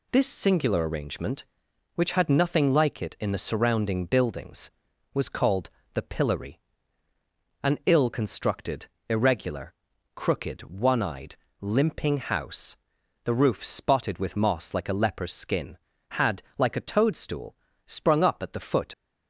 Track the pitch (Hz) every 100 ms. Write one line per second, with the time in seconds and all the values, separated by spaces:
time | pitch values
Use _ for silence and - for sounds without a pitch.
0 | _ 254 269 - 196 180 127 92 80 78
1 | 73 - 87 139 - _ _ _ _ -
2 | 170 - 160 143 175 160 143 139 156 -
3 | 82 - 104 98 - 107 117 113 101 92
4 | 87 127 123 - - - - _ _ _
5 | _ 139 131 - 120 95 - _ _ -
6 | - - 135 90 - - _ _ _ _
7 | _ _ _ _ _ _ 139 147 - 165
8 | 123 - 107 - 113 - - 73 - _
9 | - 113 127 123 87 73 65 _ _ _
10 | _ - - 147 82 67 - 95 123 127
11 | 95 69 69 - _ _ 101 117 156 -
12 | 151 143 - 90 62 - - - _ _
13 | _ _ - 120 139 110 - - - 135
14 | - 90 95 104 107 85 - 92 - 98
15 | 107 - 87 - - 95 69 - _ _
16 | _ - 131 98 _ - 127 - - -
17 | 226 165 - 73 58 _ _ _ - -
18 | - 151 175 - 92 - - 139 - -
19 | _ _